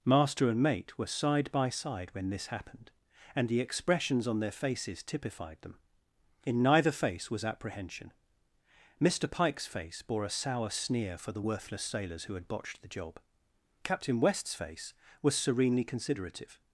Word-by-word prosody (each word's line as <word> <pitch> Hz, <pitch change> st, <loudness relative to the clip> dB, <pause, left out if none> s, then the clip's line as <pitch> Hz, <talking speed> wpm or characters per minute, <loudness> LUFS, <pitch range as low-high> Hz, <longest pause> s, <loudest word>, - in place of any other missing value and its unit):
Master 140 Hz, 0 st, +6 dB
and 115 Hz, +3 st, +3 dB
mate 150 Hz, -6 st, +1 dB
were -, -, -2 dB
side 145 Hz, -1 st, +2 dB
by 135 Hz, -2 st, +3 dB
side 90 Hz, -6 st, -4 dB
when 95 Hz, 0 st, -3 dB
this 100 Hz, -3 st, -5 dB
happened, -, -, -10 dB, 0.5 s
and 120 Hz, -, +3 dB
the 120 Hz, +1 st, +3 dB
expressions 130 Hz, -1 st, +2 dB
on 110 Hz, -2 st, +1 dB
their 105 Hz, -1 st, -1 dB
faces 130 Hz, +2 st, -3 dB
typified 80 Hz, 0 st, -7 dB
them. -, -, -15 dB, 0.7 s
In 120 Hz, -1 st, +2 dB
neither 155 Hz, +4 st, +8 dB
face 105 Hz, -, -2 dB
was 110 Hz, -1 st, -3 dB
apprehension. 105 Hz, -4 st, -7 dB, 0.9 s
Mister -, -, +4 dB
Pike's -, -, +1 dB
face 80 Hz, +1 st, -8 dB
bore 110 Hz, -3 st, -2 dB
a 100 Hz, -, -5 dB
sour 120 Hz, -3 st, -1 dB
sneer 105 Hz, -9 st, -1 dB
for 110 Hz, -, -7 dB
the 105 Hz, -1 st, -6 dB
worthless 105 Hz, -1 st, -4 dB
sailors 90 Hz, -7 st, -4 dB
who 105 Hz, -, -8 dB
had 90 Hz, -2 st, -10 dB
botched -, -, -7 dB
the -, -, -18 dB
job. -, -, -9 dB, 0.7 s
Captain 120 Hz, -3 st, 0 dB
West's 200 Hz, -, +3 dB
face 440 Hz, -2 st, -7 dB, 0.3 s
was 145 Hz, -1 st, +5 dB
serenely 125 Hz, -3 st, +4 dB
considerative. 115 Hz, -, -5 dB
120 Hz, 160 wpm, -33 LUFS, 105-135 Hz, 0.9 s, neither